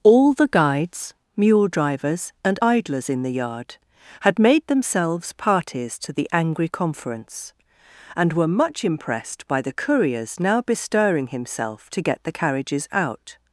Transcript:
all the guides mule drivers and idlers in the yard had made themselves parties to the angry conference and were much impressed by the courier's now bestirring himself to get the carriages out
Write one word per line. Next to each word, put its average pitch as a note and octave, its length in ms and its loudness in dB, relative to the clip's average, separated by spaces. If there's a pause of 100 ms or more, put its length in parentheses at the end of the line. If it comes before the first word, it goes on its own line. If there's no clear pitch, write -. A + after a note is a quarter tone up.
all C4 300 8
the D4 140 4
guides D3+ 640 0 (240)
mule G#3 300 4
drivers D3 680 -2 (100)
and G3 180 0
idlers A3+ 480 0
in B2+ 140 -2
the C3 100 -4
yard A#2+ 460 -6 (420)
had G3+ 180 2
made B3+ 300 6
themselves F3 640 0
parties C3+ 640 -2
to - 140 -12
the C#3+ 180 -4
angry E3 380 0
conference B2+ 840 -8 (640)
and E3+ 180 2
were E3 140 2
much C4+ 380 0
impressed C#3+ 640 -4
by C3+ 120 0
the C3 120 -6
courier's C#3 640 -2
now G3+ 220 2
bestirring G#3 680 0
himself A#2+ 640 -8
to G3 100 -4
get - 220 -2
the E3 80 -6
carriages C#3+ 600 -2
out - 460 -4 (140)